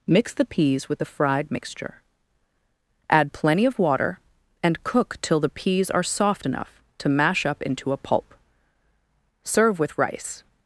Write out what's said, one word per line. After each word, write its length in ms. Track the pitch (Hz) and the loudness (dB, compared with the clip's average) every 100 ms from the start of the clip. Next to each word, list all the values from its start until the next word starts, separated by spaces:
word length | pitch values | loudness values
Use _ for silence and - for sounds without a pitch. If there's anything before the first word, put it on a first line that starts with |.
| - | 4
Mix 260 | 175 - | 4 2
the 120 | - | -2
peas 440 | 269 - 147 135 - | -2 2 2 0 -2
with 100 | 147 | -6
the 80 | |
fried 460 | 151 - 143 139 151 | -6 0 0 2 -2
mixture. 520 | - - - - - _ _ _ _ _ _ _ _ _ _ - | -8 -8 -12 -14 -14 _ _ _ _ _ _ _ _ _ _ 2
Add 240 | 160 147 | 2 2
plenty 320 | - 156 165 | 0 0 2
of 140 | 254 254 | 2 2
water 420 | 170 135 - 185 _ _ _ _ | 0 2 -2 -4 _ _ _ _
and 200 | 175 160 | -2 -2
cook 340 | - 247 - - | 0 0 0 -6
till 180 | - 156 | -2 0
the 100 | 147 | 0
peas 420 | - 196 185 185 | -2 -2 0 0
are 120 | - | -2
soft 440 | 175 - 208 190 | -2 0 0 0
enough 380 | 135 127 - _ _ - | -4 -6 -10 _ _ -4
to 100 | 143 | 0
mash 360 | 139 156 190 | 2 2 0
up 180 | 143 147 | -4 -4
into 300 | 139 127 135 | -6 -4 -4
a 40 | 135 | -6
pulp. 380 | - 117 - - _ _ _ _ _ _ _ _ _ _ | 0 -2 -2 -20 _ _ _ _ _ _ _ _ _ _
Serve 340 | - - 226 180 | -2 2 2 2
with 180 | 147 - | -4 0
rice. 460 | 131 - - - _ _ | -2 -4 -14 -16 _ _